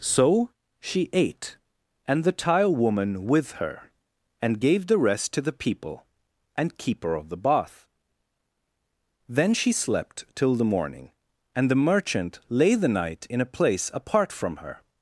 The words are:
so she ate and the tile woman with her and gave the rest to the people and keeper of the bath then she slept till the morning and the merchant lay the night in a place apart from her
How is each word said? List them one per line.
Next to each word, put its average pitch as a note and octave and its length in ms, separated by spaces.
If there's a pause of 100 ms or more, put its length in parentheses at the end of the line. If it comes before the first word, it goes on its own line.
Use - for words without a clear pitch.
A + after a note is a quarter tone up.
so F#3+ 480 (300)
she - 340
ate - 440 (500)
and D3+ 160
the F3 80
tile F3+ 440
woman G2+ 500
with C#3+ 280
her - 380 (500)
and A2+ 180
gave F3 300
the A3 100
rest G#2 360
to D3 80
the D3 100
people - 540 (500)
and D#3+ 220
keeper - 360
of D#2 160
the F2 60
bath A2+ 500 (1400)
then D#3 260
she A#3+ 180
slept - 540 (100)
till C3 200
the A#2 100
morning D2 460 (440)
and B2+ 160
the C3 40
merchant C#3 640 (100)
lay D#3 280
the F#3+ 120
night F2 400
in A#2+ 120
a B2 60
place A#2 460
apart G3+ 400
from E2+ 260
her - 240 (200)